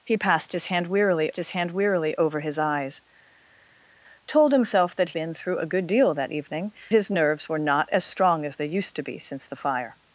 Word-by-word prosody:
He 225 Hz, -, 0 dB
passed 165 Hz, -5 st, +2 dB
his 175 Hz, -2 st, +2 dB
hand 175 Hz, -1 st, -1 dB
wearily 185 Hz, -4 st, +2 dB
his 175 Hz, -2 st, -2 dB
hand 175 Hz, -2 st, -3 dB
wearily 185 Hz, -5 st, 0 dB
over 155 Hz, -2 st, 0 dB
his 155 Hz, 0 st, -4 dB
eyes, 145 Hz, -3 st, -1 dB, 1.2 s
told 300 Hz, -1 st, +4 dB
himself 205 Hz, -9 st, +4 dB
that 180 Hz, -2 st, 0 dB
been 165 Hz, 0 st, -5 dB
through 180 Hz, +3 st, -4 dB
a -, -, -3 dB
good 180 Hz, +3 st, -2 dB
deal 215 Hz, -, +3 dB
that 140 Hz, +2 st, -4 dB
evening 155 Hz, +7 st, -6 dB, 0.2 s
his 210 Hz, -2 st, +3 dB
nerves 155 Hz, -4 st, +1 dB
were 160 Hz, -1 st, -3 dB
not 150 Hz, 0 st, +1 dB
as 190 Hz, -3 st, +4 dB
strong 175 Hz, -5 st, +3 dB
as 145 Hz, -2 st, -5 dB
they 150 Hz, -, -4 dB
used 185 Hz, +6 st, -2 dB
to 150 Hz, -, -4 dB
be 130 Hz, -, -10 dB
since 135 Hz, -2 st, -4 dB
the 140 Hz, -, -12 dB
fire. 125 Hz, -4 st, -4 dB
165 Hz, 205 wpm, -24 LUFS, 150-190 Hz, 1.2 s, told